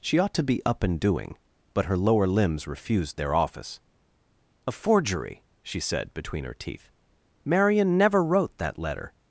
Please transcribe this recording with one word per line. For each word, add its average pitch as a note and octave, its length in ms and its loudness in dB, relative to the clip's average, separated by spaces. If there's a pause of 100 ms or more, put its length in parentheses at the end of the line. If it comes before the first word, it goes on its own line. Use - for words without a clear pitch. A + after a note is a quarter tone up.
She - 160 0
ought F#3+ 160 2
to D#3+ 100 0
be C3 220 0
up - 180 0
and F2 160 0
doing, D2 380 0 (380)
but G2 100 0
her F#2 120 0
lower G2+ 300 4
limbs F#2 380 2
refused D#2 520 -4
their D2 180 -2
office. - 440 -2 (880)
"A - 60 -4
forgery," G2 720 -2 (180)
she - 180 -8
said C#2+ 360 -4
between D#2 280 -6
her B1 120 -10
teeth. - 340 -12 (560)
"Marion F#3+ 540 2
never G3 240 4
wrote E3+ 340 0
that - 220 -6
letter. D2+ 340 -6 (160)